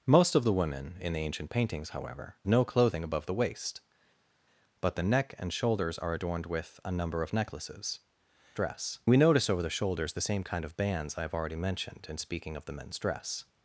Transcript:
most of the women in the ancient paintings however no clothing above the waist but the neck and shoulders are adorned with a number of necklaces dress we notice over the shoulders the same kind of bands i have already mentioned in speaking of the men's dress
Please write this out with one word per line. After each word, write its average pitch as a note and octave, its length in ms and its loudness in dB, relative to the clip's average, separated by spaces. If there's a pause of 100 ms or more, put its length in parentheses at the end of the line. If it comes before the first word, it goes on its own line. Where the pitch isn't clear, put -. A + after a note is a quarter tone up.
most E3+ 260 8
of C#3 100 6
the A2+ 100 4
women D#2 460 0
in E2+ 140 -2
the D#2+ 60 0
ancient D#2 320 -4
paintings G#2 380 -2
however - 580 -10
no A#2 180 6
clothing A#2 380 2
above D#2+ 220 -2
the F2+ 80 -4
waist - 480 -4 (1000)
but F2+ 140 0
the E2+ 80 -2
neck B2 360 0
and F2+ 140 -4
shoulders G2+ 460 0
are E2+ 160 -2
adorned E2+ 320 -2
with E2 400 -6
a F#2+ 60 -6
number E2+ 320 -2
of D#2+ 100 -4
necklaces - 680 -6 (540)
dress - 560 -4
we B2 60 10
notice D3 340 6
over F2 140 2
the E2 60 -2
shoulders F2 420 -2
the - 100 -4
same G2+ 220 -2
kind E2+ 200 -4
of D2+ 120 -10
bands F2 420 -2
i E2 40 -4
have D#2+ 120 -4
already D#2+ 220 -2
mentioned F2+ 520 -4
in D#2 100 -8
speaking D#2 380 -8
of C#2+ 100 -10
the D#2 80 -8
men's C#2+ 260 -10
dress - 460 -4 (200)